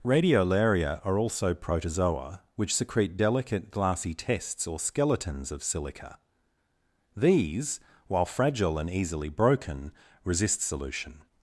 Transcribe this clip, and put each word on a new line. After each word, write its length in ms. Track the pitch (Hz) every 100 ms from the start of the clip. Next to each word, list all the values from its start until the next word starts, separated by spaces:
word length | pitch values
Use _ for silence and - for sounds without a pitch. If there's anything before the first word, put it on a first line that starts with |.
Radiolaria 960 | 123 139 180 123 90 95 110 95 76 80
are 140 | 98 98
also 340 | 113 - 95
Protozoa 880 | 87 - 85 82 80 90 71 67 95 _
which 180 | - 104
secrete 460 | - 120 117 98 92
delicate 560 | 107 127 - 101 -
glassy 420 | 104 95 90 87
tests 500 | 80 - 104 - -
or 140 | - 80
skeletons 720 | - - 147 127 - 69 67
of 120 | 71
silica. 560 | - 82 71 - - - _ _ _ _ _ _ _ _ _ -
These, 640 | 147 185 82 87 143 - _ _ _
while 180 | 92
fragile 540 | 87 - 139 123 90 78
and 100 | 82
easily 400 | 92 90 80 76
broken, 600 | 76 117 139 - 69 71 - - _
resist 380 | - 85 107 -
solution 600 | - 73 69 - - 71 _ _